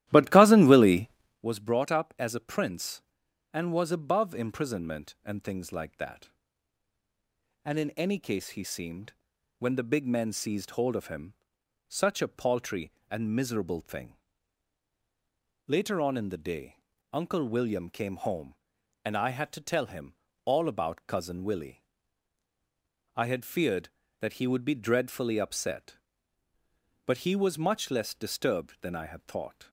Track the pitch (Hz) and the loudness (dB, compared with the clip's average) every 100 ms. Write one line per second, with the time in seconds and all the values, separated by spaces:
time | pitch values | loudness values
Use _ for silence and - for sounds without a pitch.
0 | _ 151 139 190 208 220 139 135 104 87 | _ 6 10 10 12 12 12 12 10 6
1 | 110 _ _ _ 113 107 104 117 143 156 | 2 _ _ _ -6 -6 -2 -2 0 -2
2 | 160 - 120 117 - - 147 87 - - | -4 -6 -6 -6 -6 -4 -4 -6 -10 -12
3 | _ _ _ _ _ 151 175 165 165 175 | _ _ _ _ _ -6 -2 -2 -2 -4
4 | 139 190 214 113 113 - 147 101 82 78 | 0 0 0 -4 -6 -4 -4 -4 -6 -8
5 | 73 - - 104 104 95 87 87 78 _ | -12 -16 -10 -8 -8 -8 -8 -8 -8 _
6 | 65 60 - _ _ _ _ _ _ _ | -12 -12 -20 _ _ _ _ _ _ _
7 | _ _ _ _ _ _ 147 151 147 - | _ _ _ _ _ _ -4 -2 -2 -2
8 | 180 202 - 98 - - 92 - 85 87 | -2 -2 -2 -4 -4 -12 -10 -8 -8 -10
9 | 107 _ _ _ _ _ 123 131 117 151 | -14 _ _ _ _ _ -2 -2 0 -2
10 | 131 120 113 101 - 101 - - 123 110 | 0 -2 -2 -4 -4 -6 -6 -2 -2 -2
11 | - 78 85 _ _ _ _ _ _ - | -6 -12 -12 _ _ _ _ _ _ 0
12 | 196 - 139 - 127 123 - 98 76 _ | 0 0 -6 -2 -2 -2 -2 -8 -8 _
13 | _ 107 110 113 127 113 87 85 - 73 | _ -6 -2 -2 -2 -4 -4 -6 -8 -12
14 | 62 - _ _ _ _ _ _ _ _ | -12 -20 _ _ _ _ _ _ _ _
15 | _ _ _ _ _ _ - 156 208 196 | _ _ _ _ _ _ -2 -2 0 -2
16 | 143 127 101 90 85 80 64 _ _ _ | 0 -2 -4 -6 -6 -8 -10 _ _ _
17 | _ 143 170 185 127 120 120 95 87 - | _ -8 -4 -4 -2 -2 -2 -4 -6 -8
18 | 101 92 117 87 67 - _ _ _ _ | -8 -4 -4 -6 -10 -20 _ _ _ _
19 | 107 107 120 127 151 - - 170 117 90 | -6 -2 -2 -4 -8 -10 -4 -4 -4 -10
20 | 69 _ _ _ - 143 165 98 82 85 | -14 _ _ _ -2 0 0 -2 -4 -6
21 | - 98 87 87 95 95 71 64 _ _ | -6 -6 -6 -8 -4 -6 -6 -16 _ _
22 | _ _ _ _ _ _ _ _ _ _ | _ _ _ _ _ _ _ _ _ _
23 | _ - 120 127 - 180 151 92 - _ | _ -6 -2 -4 -4 0 0 0 -6 _
24 | _ _ 107 - 127 127 123 139 107 123 | _ _ -8 -4 -2 0 -2 -4 0 0
25 | 127 - 120 110 95 - - 65 - - | 0 -6 -4 -2 -4 -4 -6 -8 -14 -20
26 | _ _ _ _ _ _ _ _ _ _ | _ _ _ _ _ _ _ _ _ _
27 | - 127 175 196 196 151 165 220 - 127 | -4 -2 0 0 0 0 -4 -4 -4 -4
28 | 107 - 107 - 139 95 73 - 92 85 | -4 -8 -8 -2 -2 -2 -4 -12 -8 -8
29 | 80 85 - 95 67 _ - | -10 -14 -10 -10 -10 _ -20